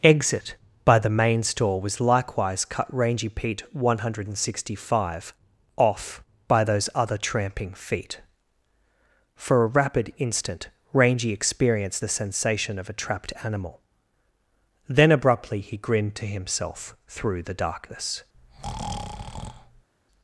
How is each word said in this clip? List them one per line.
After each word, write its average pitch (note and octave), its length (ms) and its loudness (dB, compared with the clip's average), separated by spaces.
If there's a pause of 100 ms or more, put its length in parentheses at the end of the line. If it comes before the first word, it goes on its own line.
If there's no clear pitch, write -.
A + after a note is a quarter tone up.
Exit D3+ 520 4 (280)
by A#2+ 140 8
the G#2+ 140 2
main A2+ 320 2
store G2 360 0
was G2+ 220 -4
likewise A#2+ 640 2
cut - 260 -6
RANGY A#2 380 0
PETE G#2+ 420 -6
one A#2+ 280 0
hundred G#2+ 360 -6
sixty - 540 -8
five F2+ 420 -2 (460)
off - 460 0 (240)
by A2+ 160 4
those G#2 320 0
other A2+ 240 -2
tramping G2 540 -6
feet. - 480 -8 (1120)
For B2 280 4
a A2+ 100 0
rapid C#3 440 2
instant - 520 -4 (220)
Rangy B2 400 4
experienced G#2 720 0
the G#2+ 100 -6
sensation G#2 680 -2
of F#2 140 -10
a G2+ 60 -10
trapped - 360 -6 (100)
animal. G2+ 380 -6 (1040)
Then D3 240 6
abruptly B2 500 2
he - 160 -10
grinned G#2+ 400 0
to A2 100 -8
himself F#2 680 -8 (120)
through F#2 360 -4
the F#2 120 -8
darkness. - 680 -6 (2000)